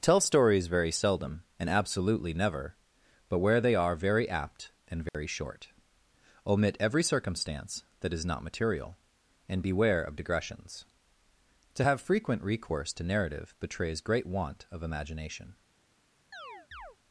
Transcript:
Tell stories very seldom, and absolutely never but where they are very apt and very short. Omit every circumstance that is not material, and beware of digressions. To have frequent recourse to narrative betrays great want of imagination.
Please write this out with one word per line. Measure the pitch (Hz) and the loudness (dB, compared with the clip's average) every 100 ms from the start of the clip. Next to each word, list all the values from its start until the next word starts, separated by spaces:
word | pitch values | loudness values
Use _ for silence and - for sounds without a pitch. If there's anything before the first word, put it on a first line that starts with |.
Tell | - 190 | 6 6
stories | - 151 120 98 | 6 6 8 6
very | 85 87 82 | 4 2 2
seldom, | - 104 92 67 78 - _ | 2 2 2 -2 -10 -14 _
and | 87 | 0
absolutely | 98 101 98 92 110 85 | 0 0 0 0 0 -2
never | 82 101 73 71 - _ _ _ _ _ | 0 0 -2 -8 -12 _ _ _ _ _
but | 90 | 2
where | 98 117 | 4 4
they | 120 | 4
are | 104 87 | 4 2
very | 82 95 107 117 | 2 2 2 0
apt | 85 71 - - _ _ | -2 -4 -12 -20 _ _
and | 85 | -6
very | 80 76 76 | -6 -6 -8
short. | - 67 - - _ _ _ _ _ _ _ | -6 -8 -10 -20 _ _ _ _ _ _ _
Omit | - 101 104 - | 0 4 4 2
every | 107 151 | 2 2
circumstance | - 135 - 82 - 73 - - _ _ | 2 0 -2 -6 -6 -8 -10 -14 _ _
that | 90 | -4
is | 82 | -2
not | 85 65 | -2 -4
material, | 80 - 113 82 62 - _ _ _ _ - | -6 -4 -2 -2 -6 -14 _ _ _ _ -6
and | 95 | -2
beware | 92 92 113 87 | 0 2 4 2
of | - 76 | 0 -8
digressions. | 78 82 - - - - - _ _ _ _ _ _ _ _ | -2 -2 -2 -14 -16 -18 -20 _ _ _ _ _ _ _ _
To | - | 0
have | 135 139 | 2 2
frequent | - 208 214 113 | 0 0 0 -2
recourse | 95 113 - 78 71 | -2 -4 -2 -4 -4
to | - | -6
narrative | 85 104 85 73 - _ | -2 0 0 -4 -12 _
betrays | - - 85 78 | -10 -4 -4 -4
great | - 117 - | 0 -2 0
want | 95 78 - - | -4 -4 -8 -14
of | 85 | -10
imagination. | 82 76 73 78 78 - 92 - _ _ _ _ _ _ _ 740 554 392 339 659 719 427 _ | -6 -6 -6 -10 -10 -12 -16 -20 _ _ _ _ _ _ _ -16 -16 -18 -18 -18 -18 -20 _